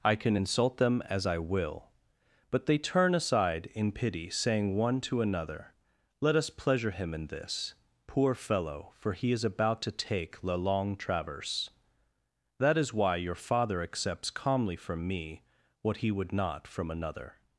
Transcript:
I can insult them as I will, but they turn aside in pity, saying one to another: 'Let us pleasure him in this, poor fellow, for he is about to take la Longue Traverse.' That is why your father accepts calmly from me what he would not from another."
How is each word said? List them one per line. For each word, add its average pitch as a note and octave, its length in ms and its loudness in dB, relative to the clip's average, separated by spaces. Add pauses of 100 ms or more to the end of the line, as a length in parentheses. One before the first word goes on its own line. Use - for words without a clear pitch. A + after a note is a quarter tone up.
I G#2+ 120 6
can G#2+ 200 2
insult A#2+ 440 2
them B2 300 4
as G2 180 -2
I F2 120 2
will, E2 520 -2 (640)
but - 140 2
they D3+ 120 4
turn F3+ 360 4
aside F#2+ 600 2
in G#2 180 0
pity, F2+ 380 -4
saying G#2 480 0
one B2 240 2
to B2 180 -2
another: E2 540 -2 (480)
'Let D3+ 160 4
us D3+ 120 0
pleasure A#2 420 0
him F2 220 -4
in D#2+ 140 -4
this, - 460 -8 (340)
poor C3+ 260 2
fellow, D#2+ 600 -2
for - 180 -4
he B2 220 0
is A2+ 100 0
about A2 380 0
to A2 100 -4
take - 500 -4
la F2+ 140 0
Longue G2 420 0
Traverse.' - 720 -4 (880)
That D3+ 180 4
is C3+ 160 0
why F#2+ 240 4
your F2 180 -2
father A2 460 0
accepts - 480 -4
calmly A#2+ 480 0
from E2+ 300 -4
me E2 340 -6 (400)
what G#2+ 160 0
he G#2+ 140 0
would G2 200 -2
not F2+ 340 -2
from E2 240 -6
another." D#2+ 460 -6 (220)